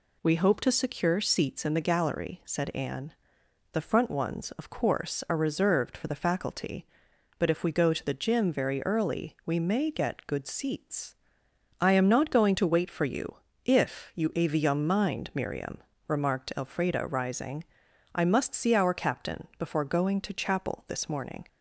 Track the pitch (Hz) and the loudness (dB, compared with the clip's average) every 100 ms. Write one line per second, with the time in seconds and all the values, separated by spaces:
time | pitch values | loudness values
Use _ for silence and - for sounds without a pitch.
0 | _ _ 165 160 190 214 262 - 254 - | _ _ 0 4 4 4 2 0 -2 0
1 | 170 180 - - 139 - 151 156 160 170 | 0 2 0 0 0 -2 -2 0 0 0
2 | 156 - 85 180 - - 143 - 127 131 | 0 -2 -6 -10 -10 -6 -4 -4 -6 -6
3 | 147 _ _ _ _ _ _ 160 - 220 | -10 _ _ _ _ _ _ -8 0 0
4 | 247 139 120 - - - - - 220 - | 0 -2 -4 -6 -10 -14 -14 -2 0 0
5 | - - - 165 156 151 202 156 123 - | -2 -8 -4 0 0 0 2 2 -2 -8
6 | - 143 175 180 - - - - - _ | -8 -2 -2 -2 -4 -8 -8 -10 -12 _
7 | _ _ _ _ 160 156 170 156 170 160 | _ _ _ _ 0 0 0 2 2 2
8 | - 131 - 233 196 147 135 135 - 220 | -4 -4 0 2 2 0 -2 -2 -2 0
9 | 190 - - _ - 170 170 233 311 302 | 0 -2 -8 _ -4 0 2 0 0 -2
10 | 135 - - 143 - - 269 202 _ - | -4 -4 -6 -6 -4 -6 -6 -6 _ -12
11 | - _ _ _ _ _ _ _ 185 190 | -12 _ _ _ _ _ _ _ 4 6
12 | 190 240 311 240 208 190 175 170 180 - | 6 6 6 4 4 4 4 2 0 -2
13 | 143 - - - _ _ - 262 - - | -2 -2 -8 -10 _ _ 4 4 4 -4
14 | - - 156 - 170 156 147 143 151 202 | -12 -2 -2 2 2 2 2 2 2 2
15 | 196 - - - 107 - - - _ _ | 2 0 -6 -6 -4 -6 -8 -12 _ _
16 | - 147 143 131 - - 131 - 175 - | -4 -2 0 -2 -6 -8 -6 -2 -2 -2
17 | - 135 127 127 127 147 - _ _ _ | -2 -4 -4 -6 -8 -8 -12 _ _ _
18 | _ - 175 220 269 - 233 220 180 180 | _ 0 4 4 2 -2 2 4 4 0
19 | - 123 - 82 - _ 160 156 143 170 | -2 -2 -6 -8 -12 _ -4 -2 0 0
20 | 190 196 - 196 - 190 - - - - | 2 -2 -4 -6 -2 -2 -2 -8 -6 -8
21 | - 147 123 - - _ | -4 -6 -6 -10 -14 _